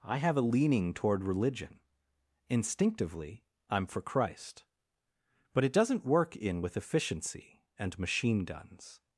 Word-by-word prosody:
I 125 Hz, -, -2 dB
have 165 Hz, +2 st, +2 dB
a 135 Hz, -, +4 dB
leaning 120 Hz, -, +3 dB
toward 100 Hz, -2 st, +1 dB
religion. 105 Hz, +7 st, -2 dB, 0.7 s
Instinctively 115 Hz, -, -1 dB, 0.3 s
I'm 100 Hz, -2 st, +1 dB
for -, -, -6 dB
Christ. -, -, -3 dB, 0.9 s
But 130 Hz, -, +3 dB
it 135 Hz, -, +2 dB
doesn't 225 Hz, -, +3 dB
work 165 Hz, +5 st, +3 dB
in 90 Hz, -5 st, -3 dB
with 90 Hz, -, -5 dB
efficiency -, -, -3 dB
and 95 Hz, -2 st, -6 dB
machine 100 Hz, +2 st, +1 dB
guns." -, -, -14 dB
115 Hz, 130 wpm, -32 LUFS, 95-140 Hz, 0.9 s, a